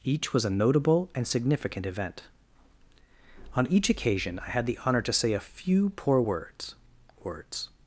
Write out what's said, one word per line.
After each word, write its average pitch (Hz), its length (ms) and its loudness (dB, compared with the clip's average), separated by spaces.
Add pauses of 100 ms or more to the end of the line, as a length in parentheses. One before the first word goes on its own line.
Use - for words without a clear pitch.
Each 143 300 -2
was 113 120 2
a 104 40 0
notable 147 640 2
and 123 140 -4
significant 123 580 -2
event. 92 380 -6 (1300)
On 127 120 2
each 190 220 4
occasion 95 500 0
I - 120 -10
had 120 160 -2
the 120 200 -2
honor 123 160 2
to 123 100 -2
say 113 220 0
a 101 60 0
few 190 500 0
poor 135 320 2
words - 560 -4 (480)
words. - 460 -10 (160)